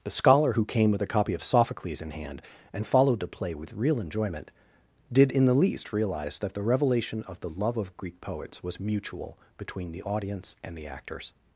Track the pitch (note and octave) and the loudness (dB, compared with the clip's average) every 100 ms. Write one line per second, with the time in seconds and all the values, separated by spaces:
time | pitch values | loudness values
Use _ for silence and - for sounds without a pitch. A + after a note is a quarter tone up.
0 | G2+ - C#3+ C#3 D3+ A2+ G#2+ A#2 G#2+ G2+ | 2 4 6 6 4 0 0 4 4 2
1 | G2+ A2 G#2 F2 - B2 A#2 - F2+ D2+ | 0 0 0 -2 2 4 4 -2 -8 -6
2 | D#2+ D#2 C#2+ C#2+ - - - G#2 A2 C3 | -8 -8 -8 -10 -14 -20 -10 -8 2 4
3 | C#3 A#2 F2+ - F#2 D2+ D#2+ G2+ C3 C3+ | 4 2 -4 -6 -6 -6 -8 -2 0 0
4 | E2+ G#2+ G#2 D#2+ - _ _ _ _ _ | -2 -2 -2 -4 -10 _ _ _ _ _
5 | _ B2 C3+ C3 C3 B2+ F#3 - - G#2+ | _ 6 6 6 4 6 2 0 -4 -2
6 | G#2+ D#2+ D2 - G2+ - G#2 C3 C#3 B2 | 0 -2 -4 -2 -4 -2 0 2 2 0
7 | - A2 - F2+ F2 E2 G#2+ A#2+ F#2 - | -2 -6 -8 -10 -8 -2 -2 -2 -6 -8
8 | F#2 - - D#2+ - - F2+ - G2+ G#2 | -12 -10 -8 -8 -6 -6 -6 -6 -2 -2
9 | - E2+ D#2+ - _ - G#2 G2 F2 E2+ | -4 -10 -10 -12 _ -14 -10 -8 -8 -8
10 | G2+ G#2+ G2+ G2+ - - - E2 D2 C2+ | -4 -4 -4 -6 -6 -8 -10 -10 -10 -12
11 | - - - _ _ | -10 -10 -10 _ _